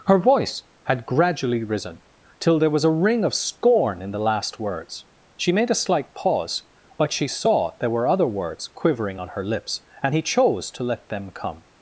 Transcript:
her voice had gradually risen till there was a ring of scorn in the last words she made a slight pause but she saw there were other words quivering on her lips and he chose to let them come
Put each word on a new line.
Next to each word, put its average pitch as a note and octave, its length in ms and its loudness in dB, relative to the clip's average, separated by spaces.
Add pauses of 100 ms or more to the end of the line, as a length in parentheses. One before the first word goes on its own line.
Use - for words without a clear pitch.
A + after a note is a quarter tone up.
her F#3+ 120 6
voice A3+ 440 2 (200)
had B2 220 -2
gradually B2+ 580 0
risen G2+ 380 -4 (380)
till E3 200 4
there D#3 100 4
was D3+ 140 2
a D#3+ 60 4
ring G3+ 340 2
of D3 100 0
scorn C#3 680 2
in G2 100 -6
the G2+ 80 -4
last G#2+ 400 -2
words F#2+ 460 -6 (320)
she - 140 0
made G#3+ 180 2
a A3+ 60 2
slight - 380 -2
pause G2 500 -2 (340)
but D3+ 140 0
she - 160 -2
saw B2+ 520 0
there A#2+ 100 0
were A#2 180 0
other F3 200 2
words F#2 400 -6
quivering G#2+ 540 -2
on F2+ 100 -8
her G2 140 -6
lips - 380 -6 (200)
and C#3 140 -2
he D#3 80 0
chose D#3+ 500 0
to - 120 -8
let B2 240 -4
them G2 240 -8
come E2+ 320 -10 (180)